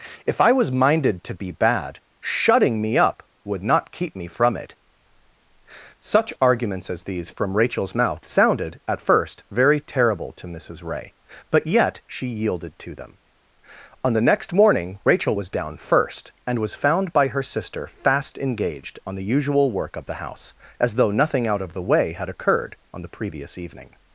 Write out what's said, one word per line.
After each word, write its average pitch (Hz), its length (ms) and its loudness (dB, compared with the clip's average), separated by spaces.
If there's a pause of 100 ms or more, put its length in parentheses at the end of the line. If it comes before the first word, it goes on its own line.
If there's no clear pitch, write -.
(240)
If - 160 0
I 196 100 8
was 240 200 2
minded 131 540 2
to 107 100 -8
be 92 160 -8
bad, 92 480 0 (200)
shutting 190 640 0
me 110 160 0
up 143 240 2 (220)
would 101 180 -4
not 127 300 0
keep - 240 -6
me 90 100 -6
from 117 320 2
it." - 180 -10 (1200)
Such - 420 0
arguments 113 480 2
as 90 140 -6
these 87 260 -4
from 95 260 -4
Rachel's 107 380 0
mouth 104 320 0
sounded, 135 600 2
at 104 120 -2
first, - 500 2
very 131 280 4
terrible 107 540 0
to - 160 -14
Missus 85 340 -12
Ray, 78 300 -8 (380)
but 160 160 2
yet 160 400 2
she - 220 -8
yielded 98 500 -4
to 85 160 -14
them. - 240 -16 (880)
On 123 100 2
the 110 80 2
next 156 320 2
morning 117 500 4
Rachel 135 320 2
was 95 140 -4
down 78 300 -6
first, - 560 0 (120)
and 123 140 -2
was 107 160 -4
found 170 380 0
by 139 140 4
her 135 160 -4
sister - 440 -6
fast - 500 -2
engaged 101 680 -4
on 95 100 -8
the 98 80 -8
usual 139 480 2
work 85 240 -4
of 78 120 -10
the 82 120 -8
house, - 360 -10 (220)
as 110 180 0
though 113 140 4
nothing 120 380 2
out 101 140 0
of 87 100 -8
the 92 100 -6
way 107 300 2
had 92 160 -8
occurred 101 480 -2 (160)
on 90 100 -10
the 87 140 -14
previous 78 420 -8
evening. 78 380 -14 (180)